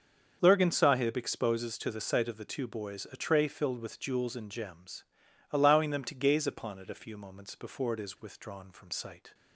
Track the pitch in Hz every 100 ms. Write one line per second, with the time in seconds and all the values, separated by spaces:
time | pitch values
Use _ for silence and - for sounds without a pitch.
0 | _ _ _ _ 175 190 180 - 151 127
1 | 117 120 - - 120 113 120 - 131 107
2 | - 131 117 107 104 - 123 113 104 101
3 | - - - 156 151 - 143 123 113 -
4 | - 127 123 120 104 117 101 85 92 -
5 | _ _ _ _ _ 143 143 156 151 143
6 | 131 135 139 151 143 - 110 95 98 104
7 | 117 104 101 95 98 - 113 - 123 113
8 | 101 - 104 - - 98 95 - 90 -
9 | - 90 - _ _